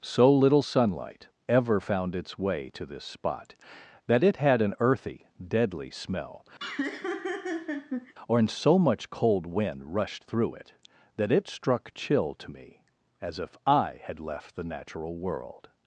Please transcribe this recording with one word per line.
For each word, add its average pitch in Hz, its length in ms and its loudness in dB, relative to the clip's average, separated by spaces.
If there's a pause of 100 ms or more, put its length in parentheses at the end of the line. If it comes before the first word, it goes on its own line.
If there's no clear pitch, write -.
So 127 320 6
little 135 300 6
sunlight - 640 0 (200)
ever 117 320 4
found 92 380 -2
its - 220 -8
way 85 320 -2
to - 160 -12
this 67 180 -12
spot, - 520 -8 (520)
that 120 160 4
it 196 140 4
had 131 240 4
an 101 180 2
earthy, 113 480 0 (180)
deadly 90 440 -2
smell; - 560 -8 (1800)
or 113 100 2
in 110 100 4
so 165 300 4
much 143 320 2
cold 101 360 0
wind 85 480 -4
rushed - 300 -4
through 113 300 -2
it, - 200 -20 (420)
that 104 160 0
it 185 160 2
struck - 460 -2
chill 90 400 0
to - 160 -14
me, 65 320 -18 (380)
as 85 180 -8
if 85 180 -10 (100)
I 117 380 0
had 80 160 -10
left 76 340 -10
the 87 100 -8
natural 80 520 -8
world. 82 520 -8 (180)